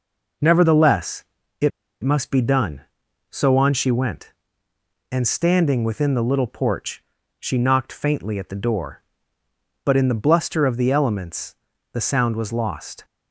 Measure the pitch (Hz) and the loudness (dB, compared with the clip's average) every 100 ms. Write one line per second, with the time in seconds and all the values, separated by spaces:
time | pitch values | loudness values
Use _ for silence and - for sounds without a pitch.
0 | _ _ _ _ 151 170 165 156 156 95 | _ _ _ _ 2 4 6 6 6 2
1 | - - _ _ _ _ 147 _ _ _ | -2 -14 _ _ _ _ -2 _ _ _
2 | 131 143 - 135 120 135 104 69 _ _ | -2 -2 0 0 2 0 -2 -8 _ _
3 | _ _ _ - 139 131 135 139 131 120 | _ _ _ -2 2 4 2 2 0 0
4 | 127 73 - _ _ _ _ _ _ _ | -2 -6 -14 _ _ _ _ _ _ _
5 | _ 131 120 - 170 180 156 127 113 110 | _ -4 -2 0 0 2 2 0 -2 0
6 | 147 127 117 135 123 - 123 92 - - | 0 0 0 0 -2 -2 -2 -2 -6 -14
7 | _ _ _ _ - 127 123 131 - - | _ _ _ _ -4 -2 2 0 -2 -6
8 | 147 151 104 101 92 101 117 107 71 - | -4 -4 -4 -6 -6 -4 -2 -2 -6 -12
9 | _ _ _ _ _ _ _ _ - 135 | _ _ _ _ _ _ _ _ 0 2
10 | 131 113 143 165 - 160 139 120 123 143 | 2 0 2 2 0 -2 0 0 0 2
11 | 135 101 85 - - _ _ _ _ 120 | 0 -2 -6 -12 -14 _ _ _ _ -6
12 | - 135 120 110 107 113 110 76 - - | -2 0 0 -2 -4 -4 -4 -6 -14 -20
13 | - _ _ | -20 _ _